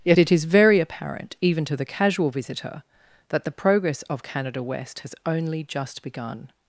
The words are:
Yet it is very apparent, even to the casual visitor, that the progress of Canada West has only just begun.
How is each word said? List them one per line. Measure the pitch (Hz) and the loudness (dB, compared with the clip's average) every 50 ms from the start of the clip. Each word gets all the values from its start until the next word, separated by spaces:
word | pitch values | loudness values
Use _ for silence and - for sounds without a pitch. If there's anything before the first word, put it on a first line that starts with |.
| _ | _
Yet | 175 170 | 6 6
it | 175 170 - | 6 8 6
is | 185 165 156 | 4 2 4
very | 160 175 202 214 214 208 185 | 4 6 6 8 8 6 4
apparent, | 160 - - - - - - - - - - _ | 2 -2 -6 -10 -10 -10 -8 -10 -12 -14 -6 _
even | - 180 165 160 151 | 0 0 2 0 -2
to | - 147 | -4 -4
the | 131 139 | -4 -4
casual | - - - 202 202 185 - 170 143 | -8 -2 0 0 2 2 2 0 0
visitor, | 123 135 123 - 135 - - 123 - 151 _ _ _ _ _ _ _ _ _ _ | 0 -4 -8 -6 -10 -10 -10 -12 -12 -14 _ _ _ _ _ _ _ _ _ _
that | - 151 _ | -4 -4 _
the | 160 | -4
progress | - - - 196 196 208 185 165 139 - - | -8 0 2 2 2 4 2 -2 -4 -4 -6
of | - 147 127 - | -8 -8 -8 -8
Canada | - - 139 135 131 120 131 123 | -6 -6 -4 -4 -4 -6 -6 -6
West | 127 127 135 135 - - - | -6 -6 -8 -8 -12 -14 -14
has | - 127 - _ _ | -14 -14 -16 _ _
only | 165 160 160 165 160 160 160 156 | -2 -2 -2 -2 -4 -4 -6 -8
just | - - 147 135 - - - | -6 -6 -6 -6 -6 -10 -12
begun. | - 131 - 131 117 113 113 110 131 131 _ _ _ | -14 -12 -10 -8 -8 -8 -10 -10 -14 -18 _ _ _